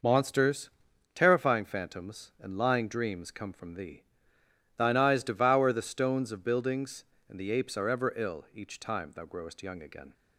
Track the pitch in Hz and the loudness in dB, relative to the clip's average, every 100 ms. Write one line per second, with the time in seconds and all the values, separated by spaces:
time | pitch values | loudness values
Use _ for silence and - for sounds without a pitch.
0 | 120 131 135 - 135 143 - _ _ _ | 6 4 4 2 2 0 -12 _ _ _
1 | _ - 180 175 139 113 98 101 90 92 | _ 4 6 6 4 2 0 -6 -6 -8
2 | 90 107 - _ 107 95 127 123 110 117 | -12 -14 -18 _ -10 0 2 2 0 -2
3 | 117 92 85 - 101 - 87 87 90 - | -4 -4 -12 -10 -12 -10 -14 -10 -12 -14
4 | _ _ _ _ _ _ _ - 117 123 | _ _ _ _ _ _ _ 0 2 4
5 | 139 135 117 98 123 135 131 113 - - | 4 4 0 2 4 6 4 2 -4 -2
6 | 131 131 120 104 95 123 127 131 135 - | 0 0 -4 -4 -2 0 0 -4 -6 -12
7 | _ _ _ 92 95 120 131 104 101 123 | _ _ _ -10 -2 -2 -2 -2 -2 0
8 | 127 - 104 78 - 107 98 - - 107 | -2 -2 -4 -6 -12 -16 -14 -10 -6 -6
9 | 78 - 80 90 82 - 98 90 73 78 | -6 -12 -10 -10 -10 -10 -12 -10 -14 -16
10 | 69 _ _ | -18 _ _